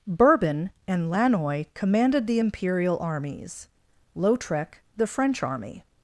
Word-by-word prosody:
Bourbon 185 Hz, -, +4 dB, 0.2 s
and 175 Hz, -3 st, -1 dB
Lannoy 165 Hz, -, +1 dB
commanded 230 Hz, +6 st, +2 dB
the 235 Hz, -1 st, +1 dB
imperial 185 Hz, -5 st, 0 dB
armies, 150 Hz, -4 st, -7 dB, 0.5 s
Lautrec 180 Hz, -7 st, -1 dB
the 225 Hz, -1 st, 0 dB
French 265 Hz, +3 st, -1 dB
army. -, -, -7 dB
190 Hz, 110 wpm, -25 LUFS, 165-235 Hz, 0.5 s, Bourbon